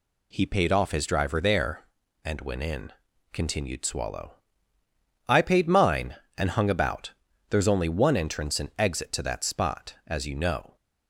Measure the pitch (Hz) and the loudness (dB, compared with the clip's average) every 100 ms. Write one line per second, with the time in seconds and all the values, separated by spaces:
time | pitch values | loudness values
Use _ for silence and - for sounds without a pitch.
0 | _ _ _ - 95 104 85 92 92 78 | _ _ _ -2 0 2 4 2 2 -2
1 | - 80 73 82 98 101 58 76 _ _ | 0 0 0 0 2 2 0 -6 _ _
2 | _ _ 78 78 - 64 78 71 - - | _ _ -8 -8 -6 -6 -4 -6 -10 -20
3 | _ _ _ - 82 78 69 64 - 71 | _ _ _ -4 -4 -4 -6 -6 -6 -6
4 | 55 50 50 _ _ _ _ _ _ _ | -6 -8 -14 _ _ _ _ _ _ _
5 | _ _ - 139 - 180 165 190 135 69 | _ _ 2 2 4 2 4 4 6 2
6 | 62 - _ - 92 107 104 87 69 50 | -4 -12 _ -2 0 2 2 2 0 -2
7 | - _ _ _ _ 104 98 101 82 85 | -12 _ _ _ _ 2 4 4 2 2
8 | 147 117 78 - 76 - 73 - 107 82 | 2 2 -2 -4 -4 -4 -6 -2 -2 -2
9 | - - 65 - - - 87 - - - | -6 -6 -6 -4 -6 -2 -2 -4 -14 -20
10 | - 78 73 69 87 67 - _ _ _ | -6 -6 -4 -2 -2 -2 -8 _ _ _